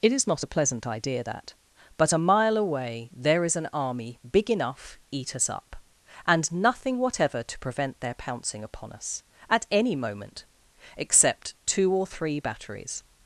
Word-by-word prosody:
It 220 - +6
is 270 0 +3
not 155 - -1
a - - -5
pleasant 130 -7 0
idea 120 +2 -4
that, 115 - -10 0.4
but 160 +1 +4
a 165 - +4
mile 215 +6 +5
away, 125 - -3
there 155 +6 +3
is 170 0 +2
an 165 - -4
army 125 -4 -5
big 205 +4 +3
enough 135 - -3
eat 135 -1 -6
us 130 - +3
up; - - -10 0.5
and 165 -1 +4
nothing 245 +6 +1
whatever 150 - 0
to 115 - -10
prevent 135 +1 -5
their 120 -1 -5
pouncing 120 -4 -6
upon 110 - -14
us, - - -7 0.3
at 225 0 +3
any 210 - +3
moment, 105 -5 -8 0.5
except - - +6
two 190 -1 +3
or 190 0 +1
three 155 -4 -4
batteries. - - -8
150 Hz, 170 wpm, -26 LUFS, 125-190 Hz, 0.5 s, It